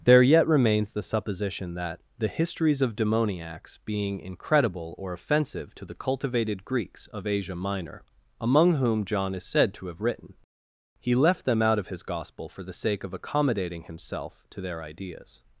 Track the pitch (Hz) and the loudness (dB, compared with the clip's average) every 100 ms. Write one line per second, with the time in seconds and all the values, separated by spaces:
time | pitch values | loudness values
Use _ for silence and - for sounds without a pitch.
0 | - 127 127 160 151 151 117 107 104 104 | 8 8 10 6 6 6 6 4 0 -4
1 | - 110 107 95 101 - 90 87 87 80 | -2 -4 -2 -4 -4 -4 -6 -4 -6 -8
2 | _ - 110 - 170 - 160 139 131 107 | _ -6 -4 -2 -4 0 0 2 0 0
3 | 107 113 110 92 82 80 - - - 104 | 0 2 0 -2 -8 -12 -14 -14 -6 -2
4 | 101 98 92 90 - 151 120 87 82 - | -2 -4 -8 -12 2 2 2 -2 -10 -8
5 | 92 87 - 151 151 87 73 - 95 - | -8 -8 -2 0 0 -6 -10 -12 -14 -6
6 | - 131 131 120 110 98 - 131 98 - | -4 -2 0 0 0 -4 -2 -2 -2 -10
7 | - 107 98 101 95 87 95 98 80 - | -12 -6 -2 -2 -2 -4 -2 -4 -6 -12
8 | - _ _ _ 117 139 175 156 123 110 | -20 _ _ _ 2 6 6 4 2 2
9 | 98 101 95 95 - 156 117 - 92 85 | 0 -2 -2 -4 -2 2 2 0 -10 -4
10 | 113 - - - _ _ _ _ _ _ | -4 -4 -12 -20 _ _ _ _ _ _
11 | 127 123 156 185 - 113 110 107 92 90 | 0 4 4 2 0 2 4 2 -2 -10
12 | - 87 80 - 80 - 90 - 110 101 | -6 -6 -6 -10 -10 -10 -10 -4 -4 -4
13 | 95 90 - 147 143 101 90 85 - 82 | -6 -10 -4 0 0 0 -4 -6 -10 -12
14 | - 87 73 _ _ - 92 82 78 82 | -8 -8 -8 _ _ -10 -8 -8 -10 -10
15 | 95 - - - _ _ | -10 -10 -16 -20 _ _